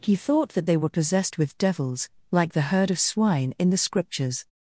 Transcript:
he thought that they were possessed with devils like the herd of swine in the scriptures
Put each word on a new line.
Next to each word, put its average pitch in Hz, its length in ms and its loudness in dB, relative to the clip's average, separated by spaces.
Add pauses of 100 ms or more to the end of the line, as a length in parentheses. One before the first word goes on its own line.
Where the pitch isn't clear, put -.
he 202 120 2
thought 285 380 0
that 165 120 -2
they 165 140 2
were 151 120 0
possessed 185 480 -2
with 151 200 -2
devils 139 500 -2 (240)
like 170 220 0
the 143 160 0
herd 190 200 2
of 180 100 -2
swine 156 600 0
in 180 100 4
the 185 80 2
scriptures - 680 -4 (280)